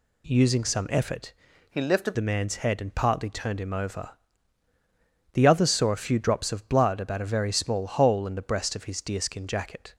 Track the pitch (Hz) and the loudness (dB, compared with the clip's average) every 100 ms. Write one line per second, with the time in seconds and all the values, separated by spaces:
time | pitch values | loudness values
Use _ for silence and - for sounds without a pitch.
0 | _ _ - 123 127 123 113 107 98 143 | _ _ 0 4 4 4 0 -4 0 -2
1 | - - - _ _ _ _ 147 135 185 | -2 -6 -10 _ _ _ _ -4 2 2
2 | - 185 107 104 98 - 120 104 98 - | 0 -2 0 0 -2 -2 -2 -2 -4 0
3 | 120 107 110 - 110 101 95 95 98 98 | 2 2 -4 -6 -6 -4 -4 -4 -4 -6
4 | - _ _ _ _ _ _ _ _ _ | -14 _ _ _ _ _ _ _ _ _
5 | _ _ _ - 135 165 175 - 113 101 | _ _ _ 6 6 6 4 2 0 0
6 | - 120 113 107 - 107 _ 131 117 95 | -2 0 2 0 -2 -8 _ 2 4 0
7 | 95 98 101 110 101 101 - 104 95 - | -6 -6 -2 -2 0 -2 -2 -4 -2 4
8 | 135 101 98 95 - 101 - 98 - 95 | 4 4 -2 -6 -4 -4 -4 -6 -8 -8
9 | - 98 - 98 95 104 - - - | -6 -4 -4 -8 -6 -6 -6 -14 -18